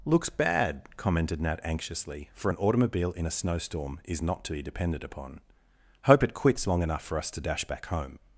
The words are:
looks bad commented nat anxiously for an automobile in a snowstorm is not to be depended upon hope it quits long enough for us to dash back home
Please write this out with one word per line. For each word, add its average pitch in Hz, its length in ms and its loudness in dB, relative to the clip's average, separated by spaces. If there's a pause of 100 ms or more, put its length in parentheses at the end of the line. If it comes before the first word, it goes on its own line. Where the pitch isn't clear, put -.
looks 160 260 4
bad 87 680 0
commented 82 420 2
nat 80 240 0
anxiously 80 720 -6
for - 160 0
an 90 80 2
automobile 101 580 2
in 82 140 -4
a 80 40 -2
snowstorm 80 760 -4
is 82 160 -6
not 85 240 -2
to - 80 -6
be 73 100 -6
depended 82 400 -4
upon - 380 -12 (640)
hope 135 200 8
it - 100 0
quits - 360 2
long 87 140 4
enough 80 200 -2
for 80 160 -4
us - 120 -6
to - 100 -10
dash 76 240 -4
back - 220 -8
home 71 340 -6 (160)